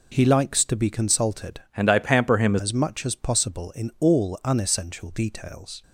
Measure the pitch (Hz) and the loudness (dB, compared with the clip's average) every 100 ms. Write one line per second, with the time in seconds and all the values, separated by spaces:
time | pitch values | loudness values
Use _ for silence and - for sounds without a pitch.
0 | _ - 127 135 139 - - 113 110 - | _ 2 6 4 2 -2 -2 0 0 0
1 | 110 - 113 104 - - _ - 104 104 | 0 0 0 -2 -12 -16 _ 0 4 4
2 | - 131 120 107 110 101 101 120 156 - | 4 2 4 2 4 2 0 -2 -2 -4
3 | 131 - - 117 - 87 82 - 113 _ | -8 -6 -2 -2 -2 -6 -10 -8 -10 _
4 | 156 160 95 92 131 131 95 - 85 - | 4 4 2 -4 -2 0 0 -2 -4 -12
5 | 85 85 113 - 87 - - - _ | -10 -4 -4 -6 -14 -14 -14 -16 _